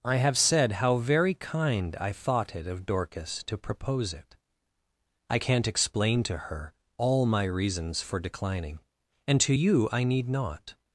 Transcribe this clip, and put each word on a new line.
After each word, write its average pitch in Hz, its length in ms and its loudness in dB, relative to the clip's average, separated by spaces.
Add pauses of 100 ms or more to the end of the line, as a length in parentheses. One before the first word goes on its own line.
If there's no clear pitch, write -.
'I 127 140 0
have 131 200 2
said 139 360 4
how 123 240 2
very 151 360 2
kind 120 640 -2
I 98 140 -4
thought 117 440 -2
it 82 100 -6
of 90 200 -6
Dorcas 90 580 -2
to - 140 -4
propose 123 560 -2
it. - 220 -16 (960)
I 120 80 0
can't 120 300 2
explain 110 560 0
to 90 140 -4
her 78 360 -10 (240)
all 127 280 2
my 107 180 2
reasons 90 580 -2
for - 180 -4
declining; 85 600 -6 (460)
and 139 160 4
to 139 120 2
you 147 400 4
I 123 120 0
need 123 240 0
not. 123 480 -6 (200)